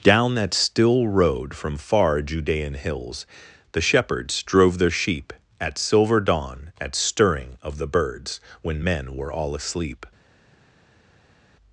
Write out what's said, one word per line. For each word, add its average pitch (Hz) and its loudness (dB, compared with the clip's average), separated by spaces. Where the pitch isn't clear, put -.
Down 117 6
that 104 -2
still 120 2
road 76 2
from 76 -6
far 78 2
Judean 76 -4
hills 65 -8
The 82 0
shepherds 67 0
drove 92 4
their 90 4
sheep 80 -4
At 78 -6
silver 107 2
dawn 76 -2
at 71 -8
stirring 67 0
of 73 -10
the 71 -4
birds 71 -4
When 78 -4
men 69 -4
were 67 -6
all 73 -4
asleep. 78 -6